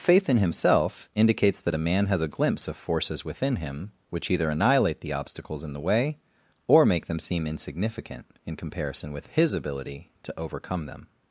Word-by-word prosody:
Faith 185 +2 +5
in 125 - +5
himself 95 -6 +2
indicates 110 -3 +3
that 85 - -1
a 80 +1 -1
man 95 +4 +2
has 95 -4 +1
a 80 - 0
glimpse 75 - 0
of - - -6
forces - - -1
within 135 -1 -2
him 75 +5 -8 0.2
which 85 - -4
either 85 -3 +1
annihilate 75 0 +3
the - - -5
obstacles 75 -2 -6
in 75 -3 -7
the 70 - -8
way, 125 - +1 0.5
or - - +8
make 85 - +1
them 80 -1 -4
seem 85 -2 0
insignificant 95 +8 -5 0.2
in - - -7
comparison 75 - -3
with 75 +2 -9
his 165 0 +3
ability 70 +3 -6
to - - -8
overcome 85 -5 -6
them. - - -14
85 Hz, 185 wpm, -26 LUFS, 75-110 Hz, 0.5 s, or